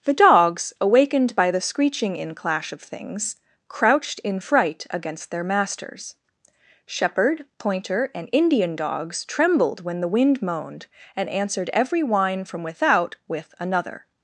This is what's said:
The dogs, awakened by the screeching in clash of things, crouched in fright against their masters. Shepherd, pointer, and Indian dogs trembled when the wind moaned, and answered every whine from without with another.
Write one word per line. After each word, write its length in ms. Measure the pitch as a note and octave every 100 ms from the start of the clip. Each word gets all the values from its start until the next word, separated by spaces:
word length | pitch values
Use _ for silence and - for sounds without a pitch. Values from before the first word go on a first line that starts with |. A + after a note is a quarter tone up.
The 100 | -
dogs, 600 | C#4+ G4 G3+ E3+ F3 - -
awakened 540 | G3+ A#3+ C#4 C#4 B3
by 160 | - F3+
the 100 | F#3
screeching 540 | - - C#4+ C#4+ G#3
in 180 | D#3+ D#3+
clash 380 | D#3+ F3 D#3 -
of 100 | D3+
things, 540 | - - - G3+ - - _ _ _
crouched 520 | - A3 C#4+ - -
in 200 | G#3 F#3+
fright 480 | - C#4 F3 E3 -
against 400 | F3+ E3 D#3+ -
their 140 | E3+
masters. 720 | F3+ G3+ G3 - - - - _ _ _ _ _ _ _ -
Shepherd, 600 | - F3 - A3+ D#4+ C#4+ _
pointer, 520 | G#3 F#3+ - F#3+ - F3+
and 140 | E3
Indian 440 | C#4+ E4+ C4+ F3 D#3+
dogs 500 | D3+ D3 D#3+ - -
trembled 560 | - E4 E4 D#3 -
when 180 | F3 F3
the 80 | F3
wind 340 | G#3+ C#4 C4+
moaned, 460 | F#3 E3 C#3+ D3+ - _ - -
and 140 | G3
answered 400 | G3 G3+ - F3+
every 280 | - B3+ E4+
whine 440 | C#4+ G#3 F#3+ F#3+ F#3+
from 180 | E3+
without 540 | E3 E3 D#4 G#3 F3 - _
with 260 | D#3 D#3 -
another. 460 | F3+ F#3 - - _ _